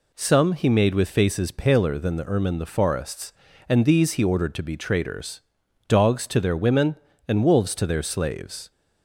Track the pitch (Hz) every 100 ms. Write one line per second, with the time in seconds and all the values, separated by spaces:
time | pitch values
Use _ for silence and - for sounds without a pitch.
0 | _ - - 139 170 170 143 110 101 98
1 | 95 - 101 - 90 - 139 131 87 71
2 | 90 82 78 101 95 82 80 - 95 65
3 | 65 - - _ _ _ - 123 117 165
4 | 160 - 98 90 82 - 80 78 - 92
5 | 76 50 - - _ _ _ _ _ 107
6 | 110 127 - 120 92 82 110 135 147 151
7 | _ _ - 104 135 151 95 - 87 80
8 | - - 78 50 - - - _ _ _